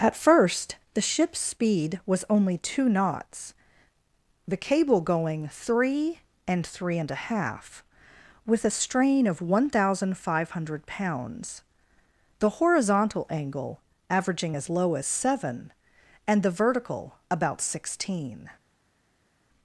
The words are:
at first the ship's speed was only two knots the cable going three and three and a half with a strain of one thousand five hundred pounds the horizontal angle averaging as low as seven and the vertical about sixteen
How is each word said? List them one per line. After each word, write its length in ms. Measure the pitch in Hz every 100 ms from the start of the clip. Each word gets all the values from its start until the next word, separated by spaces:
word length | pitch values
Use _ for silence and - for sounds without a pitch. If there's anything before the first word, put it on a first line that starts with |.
at 140 | 220
first 600 | - - 330 180 - - - _
the 120 | - -
ship's 300 | - 320 -
speed 600 | - - 226 190 156 185 -
was 180 | 185 -
only 300 | 208 190 175
two 320 | - - 262
knots 640 | 190 190 147 - - - _ _ _ _ _ _ _ _ _ -
the 100 | 185
cable 420 | - 294 294 208
going 480 | 160 170 160 156 151
three 680 | - - 233 262 285 311 339 _ _ -
and 180 | 180
three 320 | 165 - 175 170
and 140 | 147
a 180 | 135 -
half 540 | 220 131 104 - - _ _ - - - _
with 220 | - 226
a 60 | 214
strain 560 | - - 254 269 277 226
of 160 | 160
one 260 | 175 196 285
thousand 480 | 226 196 190 190 185
five 360 | - 160 165
hundred 340 | 175 156 151 -
pounds 760 | - 190 139 120 - - - _ _ _ _ _ _ _ _
the 200 | 208 -
horizontal 680 | 339 339 208 202 214 185 -
angle 520 | 156 139 139 127 - _ _ _
averaging 460 | 185 190 170 170
as 160 | 147 -
low 240 | 175 180
as 140 | 143 -
seven 640 | - 254 269 143 120 - _ _ _ _ _ -
and 160 | 214
the 80 | 190
vertical 640 | 175 226 254 247 120 - - _
about 300 | 175 156 135
sixteen 920 | - 160 - - - 180 135 104 - - _ _ _ _ _ _ _ _ _ _